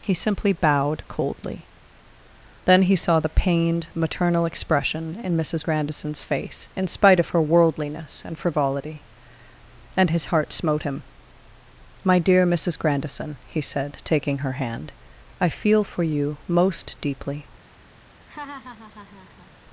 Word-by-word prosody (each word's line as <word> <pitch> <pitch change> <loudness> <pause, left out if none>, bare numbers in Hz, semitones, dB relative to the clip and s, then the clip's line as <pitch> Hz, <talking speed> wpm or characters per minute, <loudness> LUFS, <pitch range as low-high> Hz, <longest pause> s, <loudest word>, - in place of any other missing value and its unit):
He 195 - -2
simply 205 +2 +1
bowed 150 -4 0
coldly. - - -7 1.0
Then 185 +1 +6
he 190 +1 +3
saw 170 -2 +4
the 155 - -3
pained 170 -1 -1
maternal 170 +1 -1
expression 160 +2 -1
in 175 -3 -2
Missus 160 0 +1
Grandison's 150 -1 -1
face, - - -2
in 190 0 -3
spite 190 -1 +6
of 170 - 0
her 170 - +1
worldliness 155 -1 0
and 165 - -10
frivolity, 150 -2 -3 0.9
and 190 -2 +4
his 165 0 +4
heart 155 -3 0
smote 150 -2 +4
him. 140 -2 -6 1.0
"My 185 -1 +4
dear 185 +1 +3
Missus 175 -1 +4
Grandison," 150 0 -3
he 155 - -5
said, 145 0 +3
taking 145 -3 -1
her 135 -1 -5
hand, 120 - -8 0.5
"I 180 - +2
feel 210 +5 +1
for 180 -3 -5
you 150 -2 -3
most 175 +1 +1
deeply." 140 0 -7
160 Hz, 130 wpm, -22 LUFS, 150-175 Hz, 1.0 s, Then